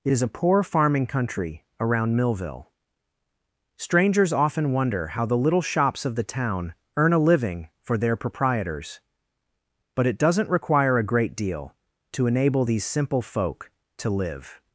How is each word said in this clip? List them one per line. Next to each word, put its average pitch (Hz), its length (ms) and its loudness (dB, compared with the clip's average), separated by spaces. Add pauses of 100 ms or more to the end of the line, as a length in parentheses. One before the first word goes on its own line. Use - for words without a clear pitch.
It 143 100 2
is 123 100 2
a 123 60 0
poor 185 360 0
farming 147 440 2
country 98 580 -4 (120)
around 113 380 0
Millville. 92 540 -2 (1040)
Strangers 185 560 2
often 147 400 0
wonder 113 360 0
how 110 180 -4
the 120 100 0
little 156 240 2
shops 143 460 -2
of 117 100 -2
the 117 80 -2
town 98 500 -4 (220)
earn 160 160 4
a 165 80 4
living 120 480 2 (140)
for 117 160 -2
their 117 180 0
proprietors; 104 880 -4 (960)
but 127 100 2
it 113 100 0
doesn't 175 340 2
require 139 480 2
a 113 60 0
great 113 300 0
deal 85 400 -6 (380)
to 127 160 0
enable 131 360 2
these 117 220 0
simple 139 380 -2
folk - 480 -6 (260)
to - 140 -4
live. 85 500 -4 (140)